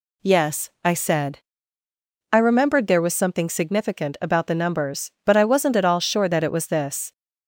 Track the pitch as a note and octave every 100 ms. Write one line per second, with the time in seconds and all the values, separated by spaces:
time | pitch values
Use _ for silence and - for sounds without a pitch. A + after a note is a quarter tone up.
0 | _ _ F#3+ F#3 D3+ - - _ F3 E3+
1 | - D#3+ C#3 C#3+ _ _ _ _ _ _
2 | _ _ _ A3 A#3 A#3 C#4+ C#4+ G3+ F3
3 | E3+ - F3+ F3 E3+ - D#3+ G3+ G#3+ F#3+
4 | D3 - E3+ E3+ E3 E3 E3+ E3 C#3+ C#3+
5 | - _ - G#3 G#3+ C#4 C#4+ A3+ F#3 F3
6 | - G#3+ F#3+ E3 D#3 E3 - D#3+ C#3+ -
7 | - _ _ _